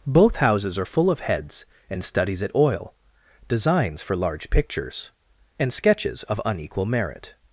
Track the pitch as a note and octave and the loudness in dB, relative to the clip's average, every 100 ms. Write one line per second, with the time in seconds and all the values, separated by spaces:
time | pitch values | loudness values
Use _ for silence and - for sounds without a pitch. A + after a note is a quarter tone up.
0 | - C#3 A3 - B2+ G#2+ G2+ F2+ F#2 - | 4 6 6 4 2 2 0 -4 -2 2
1 | F#3 D#3+ - E2 D2 - - _ _ F#2+ | 2 0 -2 -4 -4 -14 -16 _ _ -6
2 | - - F#2 F#2 G2+ - D3 G2+ - _ | -2 -2 -2 -2 -2 2 2 0 -8 _
3 | _ _ _ _ - A#2 D3 F3+ G#2 D2 | _ _ _ _ -4 0 2 2 0 -4
4 | - F#2 F2+ D2+ - - - - C2 - | -6 -2 -2 -4 2 2 4 -6 -6 -10
5 | - _ _ _ _ - B2+ - - G#3 | -14 _ _ _ _ -4 -2 2 4 4
6 | - - - G#2 - F#2+ D#2 - G2 A#2+ | 0 -6 -4 -2 -2 -4 -4 -2 0 0
7 | F2 - - _ _ | -2 -6 -18 _ _